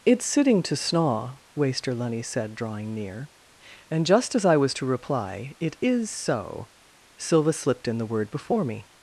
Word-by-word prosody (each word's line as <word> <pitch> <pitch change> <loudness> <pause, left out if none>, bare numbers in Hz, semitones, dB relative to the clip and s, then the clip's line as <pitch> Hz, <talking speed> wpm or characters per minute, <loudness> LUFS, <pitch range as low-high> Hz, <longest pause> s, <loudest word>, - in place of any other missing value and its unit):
"It's 245 +1 +5
sitting 260 - +5
to 150 - -1
snaw," 140 -5 0 0.2
Waster 135 -2 0
Lunny 120 -1 -4
said, 110 -2 -5
drawing 110 -2 -7
near, 110 +6 -9 0.6
and 160 +1 0
just 210 - +4
as 235 -5 +2
I 165 -4 +7
was 135 -1 +3
to 135 - -4
reply, 130 0 -4
"It 160 -2 -3
is 240 -4 +2
so," - - -4 0.5
Silva 160 -1 +3
slipped 125 -4 -2
in 115 -1 -1
the 115 -1 -3
word 110 -2 -3
before 195 +8 -1
me. 110 -1 -7
135 Hz, 175 wpm, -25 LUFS, 115-165 Hz, 0.6 s, I